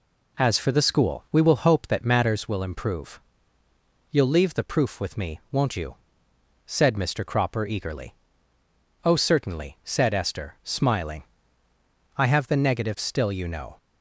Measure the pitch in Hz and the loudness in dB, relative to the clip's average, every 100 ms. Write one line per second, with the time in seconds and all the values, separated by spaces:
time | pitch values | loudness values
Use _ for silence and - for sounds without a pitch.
0 | _ _ _ - 127 - - 135 - - | _ _ _ 0 2 2 2 2 2 2
1 | 101 71 _ 156 160 139 170 160 - 104 | 2 0 _ 4 4 4 4 2 0 -4
2 | 117 123 117 107 - 101 95 90 110 85 | 2 2 2 -2 -4 -4 -4 -4 -4 -4
3 | 69 - _ _ _ _ _ _ _ _ | -8 -18 _ _ _ _ _ _ _ _
4 | _ 143 131 165 185 - - - 131 - | _ 2 4 4 2 -2 -2 0 -2 -2
5 | 98 - 87 78 _ 135 139 - 71 - | -6 -4 -6 -8 _ -2 0 -2 -8 -10
6 | _ _ _ _ _ _ - - 143 104 | _ _ _ _ _ _ -12 2 2 2
7 | 90 - 98 113 92 113 104 107 82 73 | -4 -4 -4 -2 -2 -2 -4 -4 -6 -10
8 | 64 _ _ _ _ _ _ _ _ _ | -12 _ _ _ _ _ _ _ _ _
9 | 170 170 - 156 - 80 71 - - - | 0 0 2 0 0 -8 -10 -14 -6 0
10 | 120 101 87 - 76 _ - - 135 107 | 0 0 -4 -8 -12 _ -10 -2 0 0
11 | 78 76 - _ _ _ _ _ _ _ | -4 -10 -16 _ _ _ _ _ _ _
12 | _ - 127 147 135 143 139 120 110 101 | _ -2 2 2 2 2 2 0 -2 -4
13 | - - 107 95 87 80 62 - _ _ | -4 -2 0 -2 -4 -6 -10 -16 _ _